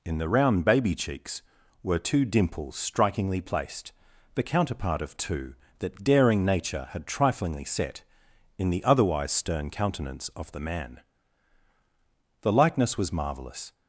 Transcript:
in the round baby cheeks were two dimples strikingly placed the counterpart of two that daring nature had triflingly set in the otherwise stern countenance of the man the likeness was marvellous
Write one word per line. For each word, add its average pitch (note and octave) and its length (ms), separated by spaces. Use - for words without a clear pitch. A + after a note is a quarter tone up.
in D#2+ 140
the D#2+ 120
round A2+ 360
baby A2 300
cheeks - 480
were F2 160
two C#3 260
dimples F2 500
strikingly G2 640
placed - 520
the C3 100
counterpart A#2+ 580
of - 160
two C2+ 360
that G2 240
daring A#2+ 420
nature E2 460
had E2 140
triflingly F2 600
set - 380
in F#2 120
the F2 140
otherwise F#2 480
stern D2+ 380
countenance C#2+ 680
of D#2+ 160
the D2+ 80
man D2+ 420
the G#2+ 100
likeness C3+ 440
was F#2 160
marvellous C#2 600